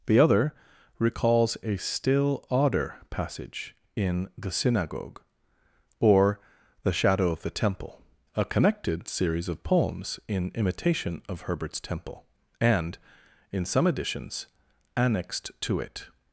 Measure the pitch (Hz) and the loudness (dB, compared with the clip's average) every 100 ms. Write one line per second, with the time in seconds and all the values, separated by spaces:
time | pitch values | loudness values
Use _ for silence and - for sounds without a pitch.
0 | - 113 156 104 147 - - - _ _ | 4 6 6 4 2 -4 -20 -20 _ _
1 | 113 - 117 117 117 - 113 98 - - | -2 2 2 4 2 -2 -4 -4 -4 -4
2 | 131 139 143 139 - 127 143 92 67 - | 0 2 2 -2 -2 0 2 0 -2 -8
3 | - - 82 - 64 - - _ _ - | -8 -6 -4 -6 -12 -12 -12 _ _ -2
4 | 95 87 95 - 98 - 127 117 80 65 | 0 0 -4 -8 -6 0 0 0 -2 -6
5 | - - _ _ _ _ _ _ _ _ | -10 -16 _ _ _ _ _ _ _ _
6 | 113 95 98 104 _ _ _ _ 101 87 | 6 8 6 2 _ _ _ _ -2 2
7 | 107 95 90 82 - - 107 92 - - | 2 4 2 0 -6 -2 -2 -2 -12 -14
8 | _ _ _ - 104 104 180 214 - 82 | _ _ _ -4 0 2 2 2 -4 -4
9 | - - 87 82 87 82 - 185 92 90 | -6 -2 0 0 -4 -6 0 2 2 -4
10 | 98 - - 98 90 - 98 - 175 165 | -10 -12 -6 -4 -2 -2 -2 0 -2 -2
11 | 92 85 - 87 - 82 78 - - 82 | -4 -8 -8 -8 -6 -6 -6 -10 -8 -8
12 | - - _ _ _ _ 117 98 82 - | -8 -16 _ _ _ _ 2 2 -2 -10
13 | _ - _ _ _ 98 90 131 95 76 | _ -20 _ _ _ -6 0 2 2 0
14 | - - 62 - - _ _ _ _ - | -6 -8 -10 -12 -14 _ _ _ _ -2
15 | 123 101 - - - - - 90 - - | 0 0 -4 -10 -12 -10 -4 -2 -4 -12
16 | - _ _ | -18 _ _